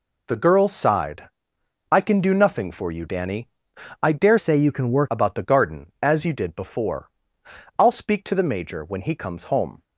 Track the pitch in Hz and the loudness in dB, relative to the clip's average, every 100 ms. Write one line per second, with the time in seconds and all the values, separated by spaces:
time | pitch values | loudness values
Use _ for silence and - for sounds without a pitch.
0 | _ _ - 135 170 190 196 - 123 101 | _ _ -8 0 4 4 2 2 0 2
1 | 76 76 - _ _ _ _ _ _ 180 | -2 -10 -20 _ _ _ _ _ _ 0
2 | 196 202 185 190 202 156 95 - 90 85 | 2 0 2 2 2 2 -8 -6 -6 -6
3 | 85 90 92 104 127 _ _ - - - | -6 -6 -4 -6 -10 _ _ -20 -20 -2
4 | 151 147 202 226 - 151 147 - 123 131 | 0 4 4 4 2 2 2 0 -2 0
5 | 143 110 104 - 95 135 95 76 71 _ | -2 0 -2 -2 2 2 2 -4 -16 _
6 | 139 156 165 135 90 - 95 - 104 69 | 0 0 -2 -4 -6 -6 -8 -4 -4 -6
7 | - _ _ _ - - - - 220 - | -10 _ _ _ -20 -20 -8 2 2 2
8 | - 208 - 185 175 98 82 85 78 95 | -2 -2 0 -2 0 -2 -6 -10 -8 -8
9 | 147 165 95 87 - 135 82 50 _ | -6 -8 -8 -10 -4 -2 -2 -8 _